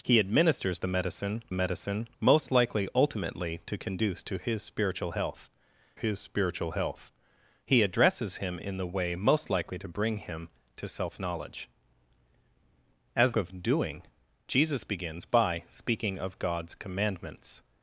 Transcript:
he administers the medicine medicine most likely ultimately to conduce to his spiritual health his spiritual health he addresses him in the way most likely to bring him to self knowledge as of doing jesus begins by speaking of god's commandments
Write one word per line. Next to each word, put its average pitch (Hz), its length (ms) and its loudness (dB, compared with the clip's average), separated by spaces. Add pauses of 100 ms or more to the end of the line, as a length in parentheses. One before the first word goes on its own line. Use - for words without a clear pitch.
he 120 160 6
administers 107 600 4
the 92 80 -2
medicine 92 640 0
medicine 95 560 -2 (120)
most 135 320 6
likely 117 440 2
ultimately 90 680 0
to 104 120 -4
conduce 95 460 -2
to 95 140 -4
his 110 260 -4
spiritual 92 480 -2
health 85 380 -6 (440)
his 107 280 -2
spiritual 90 500 -2
health 85 400 -4 (540)
he 123 180 6
addresses 110 540 2
him 90 220 -4
in 95 180 -4
the 92 100 -2
way 87 280 -2
most 123 360 2
likely 90 280 -2
to 87 100 -8
bring 104 300 -2
him 82 300 -8 (280)
to 98 120 -8
self - 300 -6
knowledge 85 500 -6 (1500)
as 120 200 4
of 92 260 -2
doing 104 400 0 (460)
jesus 151 360 0
begins 87 420 -6
by 92 440 2
speaking 110 480 -4
of 95 200 -6
god's 85 360 -2
commandments 92 920 -6 (180)